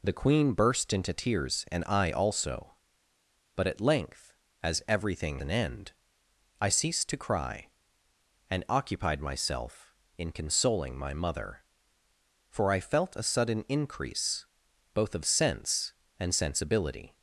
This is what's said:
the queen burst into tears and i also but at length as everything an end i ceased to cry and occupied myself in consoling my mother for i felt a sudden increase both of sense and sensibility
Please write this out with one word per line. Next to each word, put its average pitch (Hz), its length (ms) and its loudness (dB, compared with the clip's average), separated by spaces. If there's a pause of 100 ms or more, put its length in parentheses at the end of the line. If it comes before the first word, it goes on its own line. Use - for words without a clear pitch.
the 101 100 2
queen 147 400 4
burst 113 400 2
into 92 200 0
tears 82 580 0
and 87 140 0
i 101 260 2
also - 640 -2 (800)
but 95 120 2
at - 120 -2
length 120 540 0 (300)
as 82 240 0
everything 90 540 0
an 69 100 -4
end 107 420 -2 (680)
i 101 80 2
ceased - 420 0
to 143 60 -2
cry 73 540 -4 (800)
and 92 180 0
occupied 87 520 0
myself 67 760 -6 (220)
in 82 160 -6
consoling 76 680 0
my 69 160 -4
mother 85 480 -4 (840)
for 98 240 2
i 95 80 2
felt 160 340 0
a - 80 -6
sudden 113 460 2
increase - 760 -2 (480)
both 104 200 2
of 80 100 -4
sense - 680 0 (260)
and 90 160 0
sensibility 76 880 0